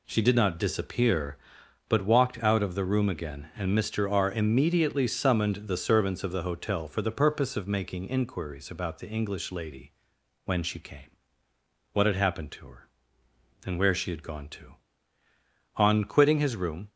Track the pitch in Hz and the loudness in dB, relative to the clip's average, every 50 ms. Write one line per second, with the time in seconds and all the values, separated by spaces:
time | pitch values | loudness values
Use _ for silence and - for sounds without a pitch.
0 | _ - - 117 104 120 123 120 107 95 82 82 101 92 - - - - - - | _ -2 -2 2 4 4 4 4 2 2 2 0 -2 -2 -2 -4 -6 -6 -2 0
1 | 123 120 92 78 73 71 73 _ - - - - - - _ _ _ _ 110 107 | 2 2 2 2 -2 -4 -8 _ -20 -20 -20 -20 -20 -20 _ _ _ _ 0 0
2 | 98 101 113 123 127 117 - - - 107 110 110 101 95 90 98 95 90 101 104 | 4 4 6 6 6 4 0 -2 2 2 2 2 2 0 0 -2 0 2 2 2
3 | 104 101 90 82 85 76 71 73 73 - - - 101 92 101 107 101 - - - | 2 0 0 -2 -6 -8 -8 -10 -12 -14 -8 -4 -2 0 2 0 0 0 -2 -2
4 | 101 98 101 101 95 98 95 113 107 107 110 127 147 170 170 170 160 147 - 143 | 0 2 2 2 2 2 2 0 2 2 2 2 2 2 2 2 0 0 0 0
5 | 131 110 - - - 139 120 110 107 104 98 98 107 101 92 87 - - 113 110 | -2 -2 -2 0 2 2 4 4 2 0 0 -2 -4 -4 -4 -4 2 4 4 4
6 | 98 98 92 87 - 90 87 92 90 90 85 80 - - 98 85 80 80 - 113 | 4 2 -2 -2 -4 -4 -4 -2 -2 -2 -4 -4 -4 -4 -4 -4 -4 -4 -6 -4
7 | 98 110 - - 143 151 147 - 139 - - 107 90 95 101 98 92 - - 90 | -4 -4 0 2 2 2 2 0 -4 -2 -2 -6 -2 -2 -2 -2 -2 -4 -6 -8
8 | 92 - 131 131 123 - - 92 80 73 71 69 67 - 87 80 90 82 80 - | -6 -4 -2 -2 -2 -2 -4 -8 -8 -8 -10 -12 -12 -12 -8 -6 -6 -6 -6 -8
9 | - - 107 110 113 101 101 87 - - 92 87 82 78 69 64 64 - _ _ | -10 -6 -4 -4 -2 -2 -4 -6 -6 -6 -6 -8 -8 -8 -10 -14 -18 -20 _ _
10 | _ _ _ _ _ _ _ _ _ - 92 87 82 - - - - - 76 73 | _ _ _ _ _ _ _ _ _ -2 0 0 0 -4 -8 -10 -12 -14 -16 -16
11 | - - _ _ _ _ _ _ _ _ _ _ _ _ _ _ _ _ _ 101 | -16 -20 _ _ _ _ _ _ _ _ _ _ _ _ _ _ _ _ _ 2
12 | 101 107 95 95 101 92 85 - 78 73 - - - 65 65 - - _ _ _ | 2 2 4 2 2 0 0 -2 -10 -10 -12 -16 -16 -18 -18 -20 -20 _ _ _
13 | _ _ _ _ _ _ _ _ _ _ _ _ - 95 90 85 98 98 92 - | _ _ _ _ _ _ _ _ _ _ _ _ -6 -6 0 2 2 2 2 2
14 | - 98 85 78 - - 78 76 73 73 - - 78 - - _ _ _ _ _ | -2 -4 -6 -6 -6 -8 -8 -8 -10 -12 -14 -16 -16 -20 -20 _ _ _ _ _
15 | _ _ _ _ _ _ _ _ _ _ _ _ _ _ _ - 104 104 107 107 | _ _ _ _ _ _ _ _ _ _ _ _ _ _ _ 4 4 4 4 2
16 | 101 - - - 147 143 156 147 147 135 117 95 92 82 76 87 104 104 _ | 0 2 4 6 6 6 6 2 2 0 0 -2 -2 -4 -4 -6 -10 -12 _